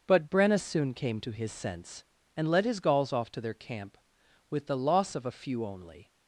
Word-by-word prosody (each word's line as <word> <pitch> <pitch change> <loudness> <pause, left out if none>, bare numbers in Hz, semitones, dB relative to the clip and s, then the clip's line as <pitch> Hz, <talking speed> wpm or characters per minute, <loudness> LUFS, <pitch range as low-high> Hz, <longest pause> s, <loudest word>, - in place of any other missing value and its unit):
But 180 -5 +6
Brennus 200 +1 +5
soon 145 -7 -1
came 120 -4 -4
to 120 - -6
his 110 -1 -6
sense, 90 -5 -9 0.3
and 155 0 -1
led 180 +5 +5
his 240 -6 -1
Gauls 140 -6 +3
off 120 -2 -1
to - - -7
their 115 -2 -5
camp, 105 -5 -11 0.5
with 145 -1 -4
the 140 - -1
loss 185 +9 +3
of - - -6
a 125 - -3
few 120 -4 -5
only. 90 -5 -13
135 Hz, 210 wpm, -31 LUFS, 115-170 Hz, 0.5 s, But